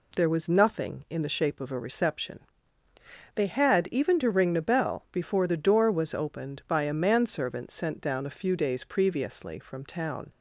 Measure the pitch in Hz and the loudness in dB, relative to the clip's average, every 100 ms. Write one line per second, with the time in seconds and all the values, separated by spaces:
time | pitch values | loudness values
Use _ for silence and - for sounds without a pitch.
0 | _ - 165 160 165 180 220 - 101 131 | _ 0 2 2 2 4 4 2 -6 -8
1 | - 165 147 - 147 - 127 131 123 - | -6 -4 -4 0 -2 -2 -6 -6 -6 -2
2 | 165 - - - _ _ _ _ _ _ | -2 -2 -10 -12 _ _ _ _ _ _
3 | - - - - 196 247 285 185 170 247 | -20 -20 -8 -2 -2 2 4 4 2 0
4 | 302 349 254 190 180 170 160 254 160 87 | 2 2 4 4 4 2 2 2 2 -4
5 | _ 180 170 196 175 170 190 214 226 170 | _ -6 -2 0 0 2 4 4 4 2
6 | 160 - 147 - 135 139 _ 160 147 151 | -2 -2 -4 -6 -10 -10 _ 0 0 0
7 | 180 233 240 - 127 127 - - 165 - | 2 2 2 0 -4 -4 -8 -6 -4 -2
8 | 151 131 139 - 185 180 143 127 - - | -4 -2 -4 -4 -2 0 0 -2 -4 0
9 | 151 147 110 - 90 85 - 131 139 175 | 0 0 -4 -6 -10 -12 -10 -12 -10 -6
10 | 160 131 - _ | -4 -6 -10 _